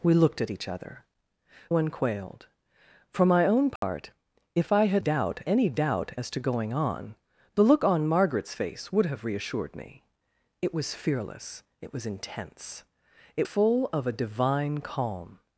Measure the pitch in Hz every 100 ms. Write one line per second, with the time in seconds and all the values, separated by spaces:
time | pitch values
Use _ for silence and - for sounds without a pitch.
0 | 170 170 156 - 113 101 - 90 - -
1 | _ _ _ _ _ - - 165 156 -
2 | 127 104 95 - - _ _ _ _ _
3 | _ - 180 175 170 233 277 - 95 85
4 | - _ _ _ _ 170 - 208 214 196
5 | - 151 95 - - 220 208 117 151 98
6 | - - 127 139 131 120 107 131 143 73
7 | 107 110 _ _ _ - 214 294 - 170
8 | 156 165 190 120 - - 90 - - 196
9 | 180 135 117 101 - 117 78 - 52 -
10 | _ _ _ _ _ _ 180 165 143 -
11 | - 135 104 101 - - _ _ - 123
12 | 110 98 - - 95 - - - _ _
13 | _ _ - - - 208 214 247 262 156
14 | 127 107 113 107 127 143 147 147 - -
15 | 120 92 87 95 _